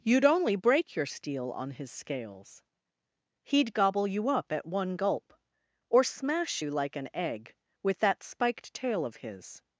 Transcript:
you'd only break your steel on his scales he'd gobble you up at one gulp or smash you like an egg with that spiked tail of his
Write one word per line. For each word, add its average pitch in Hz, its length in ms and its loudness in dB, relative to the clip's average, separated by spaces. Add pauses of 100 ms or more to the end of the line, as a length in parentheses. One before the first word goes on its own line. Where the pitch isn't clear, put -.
you'd 247 220 4
only 302 300 6
break 254 400 2
your 147 100 0
steel 131 460 -6
on 135 200 -6
his 131 200 -10
scales 107 720 -10 (800)
he'd 277 280 2
gobble 202 360 2
you 208 220 -2
up 254 220 0
at 156 140 -4
one 185 300 -2
gulp 180 360 -2 (580)
or 254 140 6
smash 302 600 -4
you 147 100 -4
like 143 240 -2
an 135 180 -6
egg 131 420 -6 (260)
with 190 200 0
that 202 220 2
spiked - 520 -2
tail 208 320 -2
of 113 100 -8
his 98 460 -12 (180)